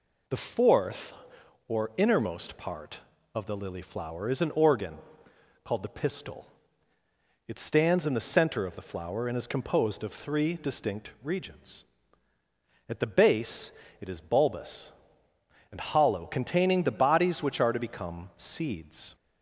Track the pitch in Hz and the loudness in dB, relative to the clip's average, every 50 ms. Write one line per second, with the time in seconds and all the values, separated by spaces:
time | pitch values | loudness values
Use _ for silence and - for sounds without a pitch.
0 | _ _ _ _ _ _ 131 - - - - - 247 240 160 107 92 95 - - | _ _ _ _ _ _ -6 -6 -6 -6 0 4 6 8 8 6 4 0 -6 -8
1 | - - - - - - - - - - _ _ _ - 117 110 110 110 - - | -12 -14 -16 -18 -20 -20 -20 -20 -20 -20 _ _ _ -4 -2 -2 -2 -2 0 0
2 | 190 233 226 160 110 90 82 82 - - - - - 95 87 78 76 - - - | 2 2 4 2 2 -2 -4 -8 -12 -14 -16 -10 -8 -8 -8 -8 -10 -14 -16 -18
3 | - _ _ _ _ _ _ 113 101 - 104 98 101 95 92 92 85 - - 101 | -18 _ _ _ _ _ _ -6 -4 -4 -6 -6 -6 -8 -8 -10 -12 -8 -8 -8
4 | 80 80 82 85 98 117 131 127 175 156 - 156 156 156 135 107 101 82 76 73 | -8 -8 -8 -6 -2 -4 0 0 -2 -2 2 4 6 6 6 4 0 -8 -10 -14
5 | - - - _ _ - _ _ _ _ _ _ _ - 123 104 95 104 - - | -18 -20 -20 _ _ -20 _ _ _ _ _ _ _ -4 -4 -4 -4 -10 -6 -2
6 | - 139 - - - - - - - _ _ _ _ _ _ _ _ _ _ _ | -2 -2 -2 -4 -12 -12 -14 -14 -18 _ _ _ _ _ _ _ _ _ _ _
7 | _ _ _ _ _ _ _ _ _ - 110 - - - - 156 160 165 180 180 | _ _ _ _ _ _ _ _ _ -14 -12 -8 -6 2 2 4 4 6 2 2
8 | 147 156 135 117 - - - 180 165 156 - 120 98 90 87 - - - - 90 | 2 0 -2 -2 -2 2 4 4 4 4 0 -4 -4 -4 -6 -10 -14 -10 -8 -8
9 | 85 85 92 110 120 120 120 123 117 - - 135 - - - 165 123 107 101 - | -6 -4 -4 -4 -4 -2 -4 -4 -4 -2 -4 -4 -2 2 2 2 2 2 0 -4
10 | - 104 - - - 147 147 151 151 160 175 165 - - - - - 110 98 107 | -8 -8 -8 -10 -8 -4 -2 0 0 0 -2 -4 -6 -6 -6 -4 -4 -4 -4 -4
11 | - - - _ 127 143 180 190 - - - - _ - - - - _ _ _ | -10 -14 -20 _ -8 -6 -6 -6 -6 -12 -18 -18 _ -18 -18 -18 -18 _ _ _
12 | _ _ _ _ _ _ _ _ _ _ _ _ _ _ _ _ _ - 113 _ | _ _ _ _ _ _ _ _ _ _ _ _ _ _ _ _ _ -10 -2 _
13 | 135 113 98 - 208 220 127 107 117 - - - - - - - - - - _ | -2 2 6 6 6 6 6 2 -2 -6 -8 -8 -10 -12 -16 -20 -20 -20 -16 _
14 | - 90 92 80 - - 120 131 151 131 92 76 - - - - - - - _ | -10 -10 -10 -10 -2 2 4 4 4 4 0 -4 -10 -12 -12 -14 -14 -16 -20 _
15 | _ _ _ _ _ _ _ _ _ _ _ _ _ _ - - - - - 151 | _ _ _ _ _ _ _ _ _ _ _ _ _ _ -12 -12 -10 0 4 4
16 | 151 131 101 85 82 - - 139 120 - - 175 185 185 185 185 165 139 110 - | 4 4 4 0 -6 -6 -4 -4 -4 0 2 2 4 4 2 2 2 0 2 2
17 | 131 135 156 160 175 180 165 - - 143 - - 131 117 117 120 117 110 - - | 4 6 6 6 6 4 2 0 -4 -4 0 2 2 2 2 0 -4 -4 -6 -8
18 | 98 85 85 85 87 92 _ - - - - - 165 147 104 82 80 78 - - | -8 -8 -8 -10 -12 -14 _ -16 -14 -14 -8 -6 -4 -4 -4 -6 -10 -16 -18 -16
19 | - - - _ _ _ _ _ | -16 -16 -18 _ _ _ _ _